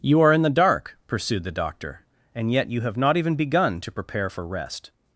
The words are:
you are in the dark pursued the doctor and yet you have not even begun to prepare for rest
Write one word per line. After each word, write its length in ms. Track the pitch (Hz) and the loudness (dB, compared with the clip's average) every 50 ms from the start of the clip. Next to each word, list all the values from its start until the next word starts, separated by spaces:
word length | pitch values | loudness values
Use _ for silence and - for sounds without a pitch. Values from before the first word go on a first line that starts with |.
| - | 4
you 160 | 131 147 160 | 4 4 6
are 120 | 160 151 156 | 8 6 6
in 80 | 160 | 6
the 80 | 160 151 | 4 2
dark 480 | 135 156 180 190 107 - - - - _ _ | 4 4 4 4 2 0 -4 -12 -20 _ _
pursued 380 | - 117 104 - - 117 95 85 | -6 -6 -6 -2 -2 -4 -2 -4
the 80 | 92 | -4
doctor 500 | 80 90 82 78 78 _ - 73 67 - _ _ _ _ _ _ _ | -4 -4 -4 -4 -6 _ -12 -12 -12 -14 _ _ _ _ _ _ _
and 180 | 117 113 113 | -6 -2 0
yet 180 | 120 135 - - | 0 0 0 -2
you 120 | 120 117 | -4 -4
have 160 | 113 120 98 | -4 -4 -4
not 200 | 120 135 139 156 | 0 0 2 2
even 180 | 175 160 165 160 | 2 0 -2 -2
begun 460 | 143 156 139 143 175 185 127 87 85 | -2 -2 0 0 0 0 0 -2 -6
to 120 | - 113 | -8 -10
prepare 380 | - - 95 - - 107 98 | -10 -10 -10 -6 -4 -4 -4
for 180 | 95 - - 87 | -4 -6 -8 -8
rest 460 | 85 92 90 71 64 - - - - _ _ _ _ _ | -6 -6 -8 -8 -8 -12 -16 -16 -20 _ _ _ _ _